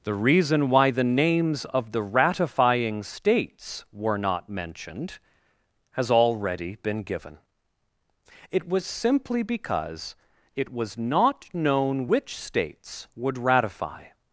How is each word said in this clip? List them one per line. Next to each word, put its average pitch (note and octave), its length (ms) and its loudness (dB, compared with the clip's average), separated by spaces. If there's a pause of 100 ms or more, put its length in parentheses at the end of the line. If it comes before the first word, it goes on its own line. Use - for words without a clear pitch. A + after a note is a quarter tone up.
The G#2+ 100 -2
reason C#3+ 560 2
why C3+ 200 6
the B2 140 0
names D#3 600 0
of A2+ 260 -4
the A2+ 100 -2
ratifying B2 1000 2
States - 880 -4
were G#2 260 -2
not G2 320 -2
mentioned F#2 720 -10 (720)
has B2 180 -4
already G#2 680 2
been G#2+ 280 -4
given: D#2 340 -8 (1120)
it F#3 180 -2
was F3+ 180 -2
simply A#3+ 580 0
because E2 720 -4 (400)
it C3+ 140 -2
was A#2 280 -4
not D#3 560 0
known C3+ 560 0
which A3 300 -2
States - 760 -6
would B2+ 220 -4
ratify. A#2 680 0 (280)